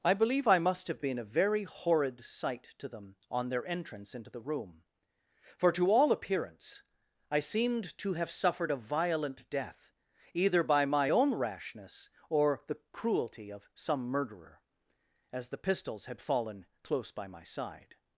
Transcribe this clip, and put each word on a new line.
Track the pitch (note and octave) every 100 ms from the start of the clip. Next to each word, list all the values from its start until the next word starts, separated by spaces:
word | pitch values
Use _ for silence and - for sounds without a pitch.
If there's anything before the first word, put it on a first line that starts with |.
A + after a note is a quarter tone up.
I | E3
believe | G3 A3+ C4+ B3
I | F3+
must | E3+ F3+ -
have | D#3
been | C#3 B2
a | G#2
very | B2+ G3 G#3+
horrid | F#3+ - E3+ D#3+ C#3 A#2+
sight | - - D3 B2 - -
to | C3+
them | A2 G2+ G2 _
on | B2 B2
their | B2 C#3+
entrance | F3 E3 G#2+ G2+
into | B2 G#2
the | B2
room; | A2+ D3+ F#2+ E2 _ _ _ _ _ _ - -
for | F3+
to | F3 F3+
all | A3 D4
appearance, | A3 - F#3+ F#2+ D#2+ - - _ _ _ _ _
I | D3
seemed | - A3 A#3+ A#3+ F3 -
to | G3
have | E3 E3+
suffered | - F#3 - E3
a |
violent | C#3 A2 D3 F3 D#3+ D3 C3 -
death, | C#3 A#2+ - - _ _ _ -
either | E3+ F#3+ F3
by | D#3+ C#3+
my | C#3+ C#3+ C#3
own | F#3 C#4+
rashness, | E3+ A#2 F#2+ - G#2+ F#2+ - - _ _
or | D3+ D3 C#3 -
the | D3 _
cruelty | - A3+ F#3 A#2 - G#2
of | G2+ -
some | - - C#3+ B2
murderer, | C#3 C3 G2 E2 - _ _ _ _ _ _ _
as | B2+ A#2+
the | C3+
pistols | F#3+ F#3 - G#2+
had | - A#2
fallen | - C3+ A2 G2+ - _
close | - C#3+ A2
by | - G2
my | F2
side. | F2 - A2+ D2+ - - _